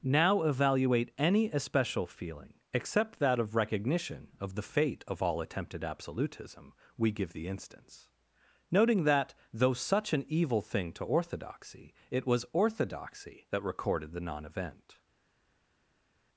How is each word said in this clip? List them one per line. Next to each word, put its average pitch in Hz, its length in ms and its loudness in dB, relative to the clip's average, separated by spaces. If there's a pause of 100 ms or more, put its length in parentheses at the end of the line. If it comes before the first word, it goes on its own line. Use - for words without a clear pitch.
Now, 165 400 4
evaluate 131 760 4
any 208 320 4
especial 127 560 0
feeling, 76 480 -10 (180)
except 220 460 -2
that 127 200 4
of 107 140 -2
recognition 110 840 -2
of 95 160 -6
the 104 80 -2
fate - 420 0
of 92 160 -6
all 85 200 0
attempted 82 420 -6
absolutism, - 920 -8 (240)
we 113 140 2
give 101 240 -4
the 82 140 -6
instance, - 600 -12 (640)
noting 208 320 4
that, 143 300 2 (180)
though 127 220 4
such - 400 0
an 139 120 0
evil 143 360 2
thing 87 320 -2
to - 100 -8
orthodoxy, - 880 -4 (160)
it 127 160 -2
was 123 280 2
orthodoxy 151 960 -2
that 101 120 -2
recorded 90 500 -2
the 87 100 -6
non 78 240 -6
event. - 540 -8 (1400)